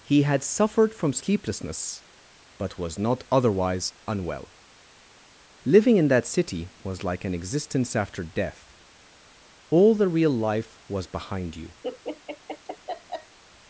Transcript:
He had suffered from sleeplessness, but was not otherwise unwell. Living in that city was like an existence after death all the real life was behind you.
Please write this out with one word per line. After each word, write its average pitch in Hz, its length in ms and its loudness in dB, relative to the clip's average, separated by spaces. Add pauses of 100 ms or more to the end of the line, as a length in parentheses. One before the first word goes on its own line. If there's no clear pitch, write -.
He 143 220 4
had 143 200 0
suffered 220 500 0
from 147 200 -2
sleeplessness, - 880 -4 (540)
but 98 200 -6
was 85 200 -6
not 117 340 -2
otherwise 95 640 0 (140)
unwell. 87 440 -6 (1120)
Living 214 340 6
in 156 100 4
that 123 180 4
city 90 440 -4 (140)
was 95 200 -6
like 92 200 -4
an 92 120 -2
existence 120 600 -4
after 101 280 -4
death 82 440 -6 (1000)
all 202 260 6
the 208 140 2
real 160 220 2
life 110 460 -2 (120)
was 95 180 -4
behind 90 480 -6
you. 80 160 -12 (2000)